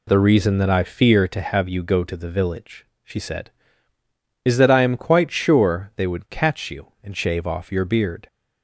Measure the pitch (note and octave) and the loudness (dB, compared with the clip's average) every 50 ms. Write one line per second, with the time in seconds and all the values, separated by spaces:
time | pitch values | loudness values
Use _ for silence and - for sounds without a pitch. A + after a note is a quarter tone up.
0 | _ - G2+ G2 G2 G#2 G#2+ G#2+ - G#2+ G2 G2 G2 F#2+ F#2+ F#2 F2+ - - - | _ 2 2 4 6 6 4 4 4 2 0 2 0 2 2 0 -2 -4 -2 2
1 | B2+ A#2+ A2 G2+ F#2+ F2+ - G2+ F#2 - - G2+ F#2 F2+ F#2 F2+ F2 F2 G2 F2+ | 4 4 6 4 2 0 -4 -8 -8 -2 -2 -2 -2 -2 -6 -6 -2 0 0 0
2 | F2 - F#2 E2 E2+ E2+ E2+ G2 F#2+ F2+ E2+ - _ - - - _ _ _ _ | 0 -4 -8 -10 -10 -6 -2 -2 -2 -2 -4 -8 _ -20 -20 -20 _ _ _ _
3 | _ _ - G#2+ - - D#2+ E2 - - _ _ _ _ _ _ _ _ _ _ | _ _ -12 -12 -8 -8 -10 -10 -10 -16 _ _ _ _ _ _ _ _ _ _
4 | _ _ _ _ _ _ _ _ _ B2+ A#2+ B2 C3+ B2+ C3 C3 B2+ B2+ B2 - | _ _ _ _ _ _ _ _ _ -2 2 4 4 4 6 4 4 0 -2 -4
5 | - - E3 F3 F3 - - - - - D#3+ C3 G#2 F2+ E2+ F#2 G2 G2+ _ - | 0 2 2 2 2 -2 -6 -4 2 2 4 4 4 2 0 -4 -8 -12 _ -6
6 | F#2+ F2+ F2 F2 - _ - - D#3 D#3+ C#3+ - - - D2 C#2 - _ _ _ | -4 -4 -4 -6 -10 _ -6 -2 -2 -2 -2 -4 -12 -14 -14 -16 -18 _ _ _
7 | - G2+ F#2+ - - G2 E2+ E2+ E2+ E2+ E2 E2 E2+ - F#2+ F#2+ F#2 F2+ A2+ A2+ | -16 -12 -10 -6 -4 -2 -2 -2 -4 -6 -6 -8 -8 -4 -4 -4 -2 0 0 0
8 | G#2+ F2+ E2+ - - _ _ _ _ _ _ _ | 0 -2 -6 -10 -16 _ _ _ _ _ _ _